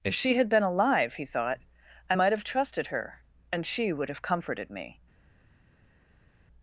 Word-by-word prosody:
"If - - +1
she 260 -2 +6
had 255 -3 +3
been 220 -1 +5
alive," 195 - +2
he 150 - -8
thought, 125 0 -3 0.5
"I 185 - +3
might 185 +1 +4
have 210 -1 -1
trusted 270 +1 -1
her, - - -7 0.3
and 170 -2 -2
she 230 -5 +3
would 145 -4 -4
have 145 0 -9
comforted 175 -1 -4
me." - - -13
185 Hz, 165 wpm, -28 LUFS, 160-225 Hz, 0.5 s, she